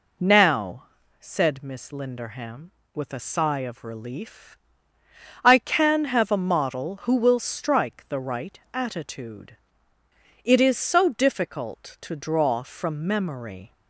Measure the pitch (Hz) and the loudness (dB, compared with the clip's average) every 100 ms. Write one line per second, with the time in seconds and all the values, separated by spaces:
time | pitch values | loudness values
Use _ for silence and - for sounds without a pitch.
0 | _ _ 180 208 180 127 98 117 - _ | _ _ 4 6 6 4 -4 -10 -16 _
1 | _ _ - - 165 135 139 131 - 143 | _ _ -10 0 0 0 -10 -12 -10 -10
2 | 135 123 113 127 117 120 170 _ _ - | -8 -8 -10 -10 -12 -12 -18 _ _ -8
3 | 143 127 - - 156 143 127 120 113 113 | -6 -8 -6 -2 0 0 -6 -8 -12 -10
4 | 117 131 220 - - - _ _ _ _ | -8 -10 -10 -16 -20 -20 _ _ _ _
5 | _ - - - 247 254 - - 302 311 | _ -20 -20 2 6 6 4 2 2 2
6 | 285 247 220 202 185 170 135 127 147 196 | 0 0 2 0 2 2 0 -2 -6 -6
7 | - 254 240 247 - - - 269 127 - | 0 2 4 2 -2 -8 0 0 0 -8
8 | _ 139 131 120 160 - _ 247 247 170 | _ -6 -4 -6 -8 -14 _ -6 -6 -6
9 | 147 - 117 101 92 - _ _ _ _ | -10 -10 -12 -12 -18 -20 _ _ _ _
10 | _ _ _ _ - 247 262 247 - 349 | _ _ _ _ 4 6 6 2 2 2
11 | 370 226 269 - 175 156 113 - - - | 2 2 0 2 -6 -6 -8 -10 -18 -20
12 | - 156 156 160 147 120 135 - 170 151 | -10 -8 -2 0 2 0 -4 -8 -6 -4
13 | 165 214 180 131 117 98 98 _ | -2 -2 -2 -6 -10 -12 -16 _